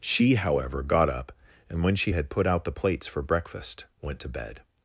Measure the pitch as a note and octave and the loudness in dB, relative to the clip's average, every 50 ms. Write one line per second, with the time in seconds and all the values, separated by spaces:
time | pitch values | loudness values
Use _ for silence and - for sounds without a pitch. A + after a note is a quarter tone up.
0 | - - - - A#2+ C3 C3 G#2+ F#2 E2+ C#2+ C#2 C2 B1+ C2+ C2+ C#2 C#2 E2+ E2 | 0 0 2 4 6 6 6 4 4 2 2 2 0 -2 -6 -6 0 2 4 4
1 | E2 D2 B1+ B1 A#1+ - - _ - - - _ _ _ - E2+ E2+ F#2 G2+ G2 | 4 4 2 -4 -8 -12 -16 _ -20 -20 -20 _ _ _ -2 2 2 2 2 2
2 | - G#2+ F2+ E2 D2+ - - A2 F#2 F#2 F2+ E2+ - - C#2+ - - G2 F2 D#2 | 0 0 0 0 -2 -2 0 0 2 2 2 0 -2 -4 -4 0 0 0 0 0
3 | - - - D2 C#2 C2+ E2 E2+ D#2+ - - - - - - - - _ _ _ | -6 -6 -6 -6 0 0 0 0 0 -6 -12 -10 -8 -8 -10 -10 -14 _ _ _
4 | - C#2+ C#2 - - B1 A#1+ C2+ A#1 G#1+ G#1+ - _ _ _ _ | -8 -8 -8 -8 -8 -8 -8 -8 -10 -10 -14 -16 _ _ _ _